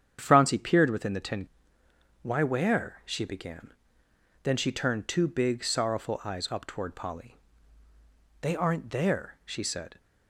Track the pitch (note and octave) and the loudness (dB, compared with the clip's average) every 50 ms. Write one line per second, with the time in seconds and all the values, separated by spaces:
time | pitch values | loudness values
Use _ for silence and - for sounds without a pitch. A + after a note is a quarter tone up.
0 | _ _ _ - - - C#3+ C#3 C#3 - B2 A2 - - - F3 D#3+ C3 A2 G#2 | _ _ _ -16 6 8 8 8 8 6 0 -2 2 4 6 6 6 6 2 -2
1 | - G#2 G2 F#2+ - - A#2 G2+ F#2 - _ _ _ _ _ _ _ _ _ _ | -4 -4 -4 -4 -6 -6 -6 -6 -8 -10 _ _ _ _ _ _ _ _ _ _
2 | _ _ _ _ - A#2+ A#2 C#3+ D#3 B2+ B2+ B2 E3 G#3+ A#3 D3+ - - - - | _ _ _ _ -6 -2 0 2 2 2 2 2 2 2 2 2 0 -6 -14 -18
3 | _ - - - A2 - - - - F2 E2 E2+ - - - _ _ _ _ _ | _ -10 -6 -6 -4 -6 -6 -10 -10 -12 -12 -12 -16 -20 -20 _ _ _ _ _
4 | _ _ _ _ _ _ _ _ _ C#3 C3+ B2 - C3+ B2 - - B2+ A#2 A2 | _ _ _ _ _ _ _ _ _ -2 -2 0 0 -2 -2 0 -2 0 0 -2
5 | G#2 - - F3 E3+ D#3 - C3 B2 B2 A#2+ A#2+ - - - C3 A2+ A2+ A2+ G#2+ | -4 -2 0 0 0 0 0 0 0 0 0 -2 -4 -4 -2 0 0 0 0 -2
6 | - - A2 - - G#2 F#2+ F2+ - - A#2 G2+ - - - - F#2+ F2+ - - | -4 -6 -6 -6 -6 -6 -6 -6 -6 -6 -6 -8 -8 -10 -8 -6 -8 -8 -8 -8
7 | - F2+ E2+ E2 E2+ - - - _ _ _ - - - - - - - - - | -8 -8 -8 -10 -14 -18 -20 -20 _ _ _ -20 -20 -20 -20 -20 -20 -20 -20 -20
8 | - - _ _ _ _ _ - - D3 E3+ D#4 F3+ E3 E3 D#3+ C#3+ A#2 - A#2+ | -20 -20 _ _ _ _ _ -4 -4 -2 0 2 0 0 0 0 -4 -6 -4 0
9 | E3 G3 C3 E2+ C#2 - - _ _ - - - G2+ - - F2 E2 E2 - - | 2 2 0 0 -4 -12 -18 _ _ -10 -8 -6 -6 -4 -6 -6 -10 -12 -16 -20
10 | _ _ _ _ _ | _ _ _ _ _